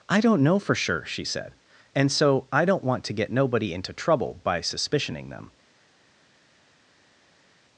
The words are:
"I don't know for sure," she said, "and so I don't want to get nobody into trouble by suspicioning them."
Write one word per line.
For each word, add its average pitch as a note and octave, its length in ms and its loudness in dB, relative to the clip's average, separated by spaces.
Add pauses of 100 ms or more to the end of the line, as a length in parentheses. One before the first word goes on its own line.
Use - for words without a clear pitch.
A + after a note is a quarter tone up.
"I G3 120 4
don't G#3+ 220 6
know F3 160 4
for - 160 2
sure," - 300 -2
she - 180 -8
said, - 300 -8 (400)
"and C#3 180 2
so C#3 400 2
I D3+ 140 2
don't F3+ 180 0
want B2 220 -2
to - 80 -6
get G#2 180 -2
nobody A#2 400 0
into F#2 220 -8
trouble - 500 -2
by F2 180 0
suspicioning E2+ 680 -4
them." - 220 -16 (2250)